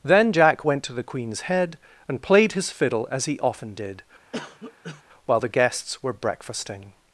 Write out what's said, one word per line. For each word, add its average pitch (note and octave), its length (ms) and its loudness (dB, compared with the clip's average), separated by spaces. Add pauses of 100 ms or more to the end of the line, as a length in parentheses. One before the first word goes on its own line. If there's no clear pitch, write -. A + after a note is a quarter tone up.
Then G#3 280 6
Jack D#3+ 340 6
went C#3+ 220 0
to - 80 -10
the A#2+ 100 -4
Queen's A2+ 400 -6
Head, F3+ 340 -2 (300)
and C3+ 160 -6
played G#3 300 6
his F#3+ 180 -4
fiddle A#2+ 400 -2
as C3 160 -4
he D3 140 -4
often A#2 340 -4
did, G2 280 -10 (1200)
while A#2 140 2
the A#2 100 0
guests - 560 -2
were B2+ 100 -4
breakfasting. G2+ 800 -8 (220)